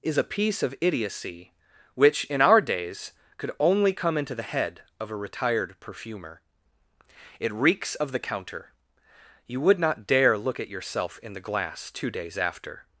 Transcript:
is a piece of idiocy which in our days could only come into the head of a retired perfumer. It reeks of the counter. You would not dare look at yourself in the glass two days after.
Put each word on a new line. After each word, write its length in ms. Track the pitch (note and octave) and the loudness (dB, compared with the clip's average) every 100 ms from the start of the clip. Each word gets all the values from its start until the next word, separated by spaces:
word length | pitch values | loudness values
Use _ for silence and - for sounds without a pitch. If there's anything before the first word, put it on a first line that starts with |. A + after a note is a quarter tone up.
is 160 | D#3+ C#3+ | 2 0
a 60 | |
piece 400 | C3 - G#3+ G#3 | 0 0 0 0
of 120 | B2+ - | -4 0
idiocy 680 | F3 D3 G#2 - G2 F2 F2+ _ _ _ _ | 0 2 -2 -4 -10 -10 -16 _ _ _ _
which 300 | - C#3+ - | 4 4 4
in 160 | - C#3+ | -4 4
our 200 | C#3+ A3 | 8 6
days 500 | A#2+ F#2 F2 G2 - _ _ - | 4 -4 -4 -8 -14 _ _ -8
could 140 | - - | -8 0
only 340 | D#3 G3+ G3+ | 2 4 2
come 240 | F#3+ E3+ D#3 | 2 -2 -2
into 180 | C3+ | -4
the 80 | A2+ | -8
head 380 | A2 C#3+ F#2 E2+ _ _ | -4 -4 -4 -6 _ _
of 120 | A2 | -8
a 40 | |
retired 600 | G#2+ G2+ - B2 A#2 F#2 - | -6 -6 -2 0 0 -2 -8
perfumer. 640 | - F#2+ A2+ G#2 E2 D#2+ _ _ _ _ _ _ _ - - - | -14 -12 -10 -10 -12 -16 _ _ _ _ _ _ _ -20 -20 -6
It 120 | A2+ | -6
reeks 440 | G#2+ C#3+ G3+ - | 2 2 2 -6
of 160 | - C#3+ | -4 -2
the 80 | B2+ | -2
counter. 520 | - G2+ F#2 E2+ - _ _ _ _ - - _ - | -4 -6 -6 -14 -14 _ _ _ _ -20 -20 _ -8
You 120 | B2 | 0
would 180 | D#3+ F#3+ | 4 4
not 280 | E3 C#3+ G#2 | 2 0 2
dare 300 | C3 C3 G#2+ | 6 6 4
look 220 | A#2+ A#2+ | 0 -4
at 100 | A2 | -6
yourself 500 | F#2+ - G#2+ F2+ - | -8 -4 -4 -4 -6
in 100 | A2+ | -12
the 60 | G2 | -10
glass 520 | G#2 G#2 E2+ - - | -4 -2 -2 -8 -14
two 180 | - A#2+ | -6 -6
days 280 | F#2 E2+ F#2+ | -6 -8 -2
after. 480 | F2 - - D#2 - _ | -2 -2 -14 -14 -18 _